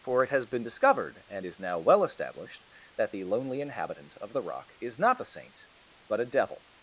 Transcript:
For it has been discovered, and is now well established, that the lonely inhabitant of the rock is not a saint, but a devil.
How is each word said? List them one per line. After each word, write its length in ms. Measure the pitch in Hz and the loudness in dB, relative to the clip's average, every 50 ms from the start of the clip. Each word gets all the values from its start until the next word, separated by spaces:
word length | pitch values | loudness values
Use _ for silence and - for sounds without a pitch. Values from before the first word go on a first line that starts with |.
For 220 | - 131 123 127 131 | -2 2 4 4 4
it 60 | 123 | 4
has 160 | - 135 127 | 2 0 0
been 160 | - - 123 117 | 0 -4 -4 -2
discovered, 600 | 117 - - - 269 254 139 90 69 - - - - | -4 0 4 6 6 6 4 0 -6 -8 -16 -16 -10
and 160 | 101 98 92 | -10 -8 -8
is 160 | 90 82 - | -8 -8 -6
now 220 | 95 90 87 85 | -4 -4 -2 2
well 240 | 82 127 175 208 185 | 6 6 6 6 6
established, 600 | - - - 71 62 - 73 - - - - - - - - - - - | 0 -2 -6 -8 -8 -8 -12 -14 -14 -16 -18 -20 -20 -20 -20 -20 -12 -2
that 160 | - 110 - | -2 -2 -2
the 140 | - 98 95 | -2 -8 -2
lonely 360 | 90 104 120 135 135 127 139 | 0 -2 -2 0 -4 -6 -6
inhabitant 540 | 143 - - - 80 80 - 78 73 76 - | -6 -8 -6 -6 -6 -6 -8 -12 -14 -20 -16
of 140 | - - 104 | -14 -14 -6
the 100 | 117 139 | -6 -6
rock 340 | 101 85 64 65 - - - - | -4 -4 -8 -8 -10 -14 -14 -10
is 180 | 113 123 120 | -10 -10 -4
not 220 | 123 151 - 160 - | 0 2 2 2 0
a 60 | 127 | -4
saint, 420 | - - 78 62 62 - - - - - - - - - - - | -10 -10 -14 -16 -16 -20 -20 -20 -20 -20 -20 -20 -20 -20 -20 -4
but 140 | - 107 107 | -2 -2 -2
a 40 | 123 | -2
devil. 400 | 123 - - 101 - - - - - - - | 0 2 0 0 0 -4 -16 -16 -20 -20 -20